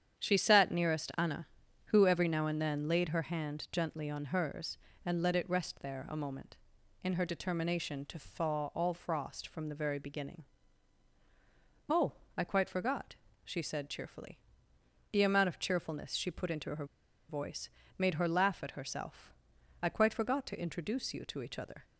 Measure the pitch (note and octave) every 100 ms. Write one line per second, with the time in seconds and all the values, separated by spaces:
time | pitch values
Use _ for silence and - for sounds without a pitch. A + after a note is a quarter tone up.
0 | _ _ - G3 - G#3 F#3 F3 E3+ D#3
1 | - - E3+ D3 - - - - - G#3+
2 | F#3+ F3 E3+ D#3+ D#3 D3+ D#3 D3 D3 E3+
3 | F3 E3 D3+ E3+ D3+ D3 - - E3 D#3+
4 | D3+ D3 C#3+ F3+ D#3 - - - - -
5 | F3 F3 F3 F3 F3 F3+ - - C#3 C3+
6 | - D#3 D3 C3+ - - - - - -
7 | F#3 F3+ F3 E3+ - E3+ E3 F3 - C#3
8 | C#3+ D#3+ - - D#3+ D3+ D3 - F3 E3+
9 | - D#3 C#3 - - - D#3 D3 D3+ C#3+
10 | C#3+ D3 C#3 - - _ _ _ _ _
11 | _ _ _ _ _ _ _ _ - E4
12 | F#3+ - - - D#3+ G3 F#3 F#3 A3 C4+
13 | - - - _ - F3 D3+ D3+ C#3+ -
14 | C3 - - - _ - _ - _ _
15 | _ G#3 G3+ G3 F#3 - - F3+ - D3+
16 | C#3+ - F#3 - F3 D#3 - D3+ C#3+ _
17 | _ _ - D3 - - - - - -
18 | F#3 D#3 F3 E3+ G3 - C#3+ - C3+ -
19 | - - - - _ - - - E3+ -
20 | A3 - G#3+ C4+ - - E3+ - D#3+ C4
21 | - B2+ A#2 C#3+ A#2 - A2 - -